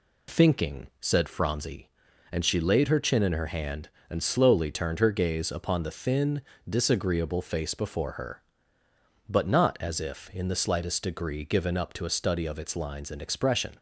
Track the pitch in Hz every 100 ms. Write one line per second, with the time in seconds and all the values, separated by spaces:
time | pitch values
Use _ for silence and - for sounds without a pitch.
0 | _ _ - - 165 - 76 69 52 _
1 | - 90 80 - 80 76 76 71 - _
2 | _ _ _ 90 85 90 82 110 135 151
3 | - 123 98 80 78 82 73 73 - _
4 | _ 85 - - 131 98 78 - 85 85
5 | 110 104 87 80 80 - - 90 78 -
6 | - 135 143 147 - - - 107 - 113
7 | 98 85 80 90 - 80 80 - 107 -
8 | 69 - 62 - _ _ _ _ _ _
9 | _ _ - 101 80 139 175 - 85 85
10 | 78 - - 92 90 90 - 87 85 -
11 | 95 80 82 76 76 101 87 90 85 -
12 | 85 - 101 85 80 76 76 87 73 71
13 | 73 73 - - 135 123 - -